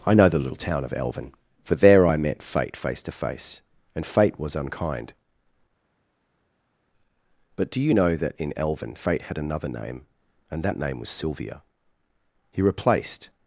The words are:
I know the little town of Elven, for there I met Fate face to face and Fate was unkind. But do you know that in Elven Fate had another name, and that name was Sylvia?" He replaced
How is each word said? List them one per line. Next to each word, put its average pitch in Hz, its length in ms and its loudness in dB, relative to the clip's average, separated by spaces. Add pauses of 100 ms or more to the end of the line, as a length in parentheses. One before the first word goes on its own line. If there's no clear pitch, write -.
I 90 100 6
know 98 140 10
the 82 100 2
little 65 180 -6
town 73 260 -2
of 65 100 -8
Elven, 64 400 -6 (300)
for - 120 0
there 98 320 8
I 78 100 4
met 76 260 -2
Fate - 360 -4
face - 240 -6
to - 100 -8
face - 480 -6 (360)
and 82 100 -6
Fate - 340 2
was 76 160 -4
unkind. 69 560 -6 (2500)
But - 160 -2
do 127 80 -4
you 147 140 2
know 90 240 4
that 76 240 -4
in 76 180 -4
Elven 76 380 -4
Fate - 280 -2
had - 140 -10
another 76 320 -6
name, 60 340 -10 (460)
and 80 140 -6
that 92 160 -4
name 69 200 -4
was 58 120 -4
Sylvia?" 73 500 -4 (920)
He 95 120 0
replaced - 680 0 (180)